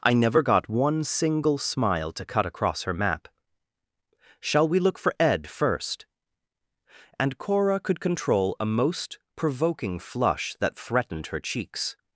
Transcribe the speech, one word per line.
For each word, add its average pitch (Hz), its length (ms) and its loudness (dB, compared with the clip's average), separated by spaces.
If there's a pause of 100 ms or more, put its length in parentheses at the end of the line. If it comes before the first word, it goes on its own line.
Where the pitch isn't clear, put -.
I 123 100 6
never 117 280 6
got 107 280 2
one 143 340 0
single 156 540 0
smile 90 560 -2
to - 120 -10
cut 107 200 0
across 90 380 -2
her 95 100 -4
map." 90 340 -2 (1120)
"Shall 156 280 2
we 175 120 2
look 180 180 2
for - 220 0
Ed 101 300 2
first?" - 560 -2 (1120)
and 135 180 -2
Cora 202 420 0
could 190 200 -2
control 110 600 0
a 110 60 -2
most 117 540 -2 (160)
provoking 135 640 -2
flush - 600 -2
that - 160 -2
threatened 117 520 -4
her 78 120 -6
cheeks. - 560 -8 (200)